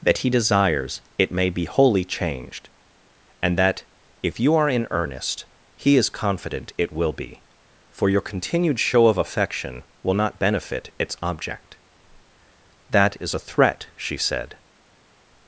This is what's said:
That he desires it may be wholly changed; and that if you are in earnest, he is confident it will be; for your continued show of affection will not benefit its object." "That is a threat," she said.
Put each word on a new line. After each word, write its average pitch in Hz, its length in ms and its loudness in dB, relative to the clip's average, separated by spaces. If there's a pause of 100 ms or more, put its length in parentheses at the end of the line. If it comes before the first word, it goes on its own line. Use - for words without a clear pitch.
That - 160 2
he 131 100 0
desires 98 720 2 (160)
it 92 140 2
may 92 180 2
be 90 160 -2
wholly 113 380 4
changed; 73 680 -6 (720)
and 90 160 0
that 92 260 0 (400)
if 85 160 -4
you 139 160 2
are 151 140 2
in 120 200 0
earnest, 80 560 -6 (300)
he 143 220 4
is 120 120 2
confident 82 680 -4
it 87 140 0
will 80 220 0
be; 60 300 -12 (480)
for - 180 0
your 98 120 4
continued 151 580 -2
show 117 280 4
of 104 100 4
affection 82 680 -4 (200)
will 92 100 0
not 104 260 0
benefit 95 580 -2
its - 240 -4
object." - 560 -8 (1120)
"That 101 320 4
is 87 120 -6
a 85 60 -4
threat," - 580 0
she - 220 -8
said. - 380 -6 (920)